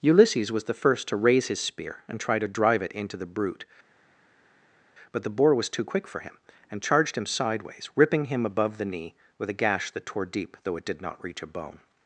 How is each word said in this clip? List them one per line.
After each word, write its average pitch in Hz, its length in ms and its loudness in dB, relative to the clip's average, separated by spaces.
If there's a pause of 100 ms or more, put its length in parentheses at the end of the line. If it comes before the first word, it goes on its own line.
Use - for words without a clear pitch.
Ulysses 160 480 6
was 110 120 0
the 117 100 -6
first - 340 0
to - 80 -2
raise 120 320 4
his 101 120 -4
spear - 380 -8 (120)
and 113 100 -8
try 110 200 -2
to 104 80 -2
drive 107 340 2
it 92 100 -6
into 104 240 -8
the 92 120 -8
brute, 92 380 -4 (1500)
but 107 100 -4
the 110 80 -6
boar 139 240 4
was 113 160 0
too 113 140 -4
quick - 220 -4
for - 140 -10
him, - 160 -18 (340)
and 104 120 -10
charged 147 340 2
him 107 80 -4
sideways, - 720 -6
ripping 139 300 4
him 123 180 -2
above 107 320 0
the 107 80 -4
knee 85 300 -8 (240)
with 104 100 -6
a 101 60 -6
gash 101 380 0
that 98 120 -10
tore 95 220 -6
deep 90 360 -6
though 90 140 -4
it 80 80 -10
did 80 160 -6
not 87 220 -10
reach 87 200 -10
a 82 40 -12
bone. 78 320 -12 (260)